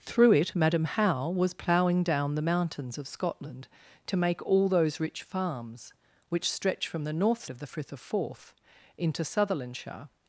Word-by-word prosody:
Through 235 Hz, -1 st, +7 dB
it 155 Hz, +6 st, +2 dB
Madam 160 Hz, -1 st, +3 dB
How 170 Hz, -, +1 dB
was 180 Hz, 0 st, +1 dB
ploughing 180 Hz, 0 st, +3 dB
down 145 Hz, -4 st, 0 dB
the 150 Hz, -, -1 dB
mountains 165 Hz, -6 st, -2 dB
of 145 Hz, -2 st, -7 dB
Scotland 145 Hz, -6 st, -6 dB, 0.4 s
to 190 Hz, -, -1 dB
make 175 Hz, -1 st, +1 dB
all 195 Hz, 0 st, +4 dB
those 165 Hz, -5 st, +2 dB
rich 160 Hz, 0 st, -4 dB
farms 125 Hz, -, -6 dB, 0.4 s
which 170 Hz, 0 st, 0 dB
stretch 190 Hz, -1 st, -1 dB
from 165 Hz, -2 st, -5 dB
the 150 Hz, +1 st, -4 dB
north 220 Hz, +8 st, +1 dB
of 130 Hz, -, -11 dB
the 145 Hz, -, -8 dB
Frith 145 Hz, +1 st, -9 dB
of 140 Hz, -, -10 dB
Forth -, -, -5 dB, 0.4 s
into 165 Hz, -1 st, -1 dB
Sutherlandshire. 150 Hz, -10 st, -3 dB
165 Hz, 170 wpm, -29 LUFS, 145-180 Hz, 0.4 s, Through